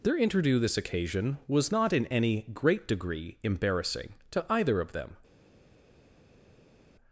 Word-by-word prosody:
Their 330 - +2
interview 190 - +3
this 115 -6 +2
occasion 95 - -2
was 145 +3 +3
not 225 +1 +2
in 115 - +2
any 115 -3 +1
great 160 - +2
degree 85 -6 -5
embarrassing 100 -2 -1 0.2
to 185 -4 -2
either 220 0 +2
of - - -9
them. - - -9
115 Hz, 125 wpm, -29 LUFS, -, 0.2 s, interview